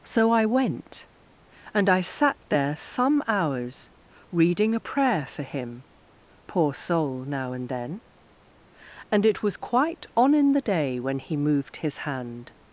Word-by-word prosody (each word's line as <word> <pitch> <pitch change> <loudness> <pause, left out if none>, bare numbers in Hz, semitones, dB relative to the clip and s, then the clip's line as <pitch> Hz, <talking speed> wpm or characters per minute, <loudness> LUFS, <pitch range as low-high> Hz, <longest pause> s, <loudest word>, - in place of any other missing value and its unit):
So 225 0 +3
I 225 -1 +4
went, 255 +3 -1 0.7
and 205 -2 +3
I 185 -1 +5
sat 280 +10 +1
there 145 0 +1
some 270 - +1
hours, 140 - -2 0.4
reading 175 +6 +3
a 230 - 0
prayer 245 - 0
for 145 - -8
him 125 -2 -8 0.6
poor 155 -6 +1
soul 135 -3 -2
now 135 -2 -4
and 125 -1 -7
then, 130 - -6 1.1
and 210 -1 +4
it 220 -2 +3
was 205 -2 +1
quite 295 +8 -1
on 255 +5 +6
in 285 -2 +5
the 280 -1 +2
day 150 - -1
when 135 +2 -3
he 135 +4 -5
moved 145 -1 0
his 150 -1 -5
hand. 120 -3 -8
165 Hz, 150 wpm, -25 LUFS, 135-225 Hz, 1.1 s, on